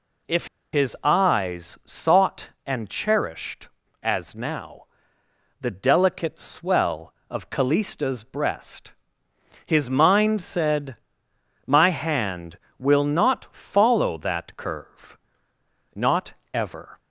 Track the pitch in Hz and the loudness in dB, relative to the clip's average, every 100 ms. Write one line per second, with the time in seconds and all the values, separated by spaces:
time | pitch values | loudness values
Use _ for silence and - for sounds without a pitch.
0 | _ _ - 165 - _ _ 147 135 - | _ _ -4 -4 -4 _ _ -2 -2 -2
1 | 143 175 190 117 92 87 85 - - - | 0 2 4 2 0 -6 -12 -18 -16 -4
2 | - 185 190 - - _ - 127 107 - | 4 4 4 -4 -20 _ -6 -6 -6 -6
3 | - 214 92 80 - - - _ _ _ | 0 0 0 -8 -12 -14 -18 _ _ _
4 | 113 101 87 110 127 151 82 - - _ | -4 -2 -6 -8 -6 -8 -10 -18 -20 _
5 | _ _ _ _ _ _ 123 95 127 160 | _ _ _ _ _ _ -6 -2 2 4
6 | 185 - 160 - - - 175 175 90 78 | 4 0 -8 -8 -18 -10 0 0 2 -2
7 | 80 _ _ 120 - - 127 180 202 - | -10 _ _ -10 -6 -2 0 0 -2 -4
8 | 135 123 - 139 135 73 - - - _ | -4 -4 -8 -4 -4 -4 -12 -18 -20 _
9 | _ _ _ _ _ - - 156 123 131 | _ _ _ _ _ -20 0 0 2 4
10 | 160 202 214 214 - 180 156 151 139 - | 6 6 2 0 -4 -2 0 0 -4 -14
11 | _ _ _ _ _ _ - 143 180 147 | _ _ _ _ _ _ 2 4 4 2
12 | 160 143 104 90 85 - _ _ 131 143 | -2 -2 -2 -4 -10 -14 _ _ 2 4
13 | 147 151 226 262 - - - 202 226 220 | 4 2 2 0 -8 -20 0 4 4 4
14 | 107 82 95 85 - - 95 76 - _ | 0 -2 -4 -4 -8 -10 -8 -8 -10 _
15 | - - _ _ _ _ _ _ _ 101 | -20 -20 _ _ _ _ _ _ _ -2
16 | 123 170 - - _ 120 104 80 - - | 0 0 -4 -20 _ -4 -4 -8 -16 -20
17 | _ | _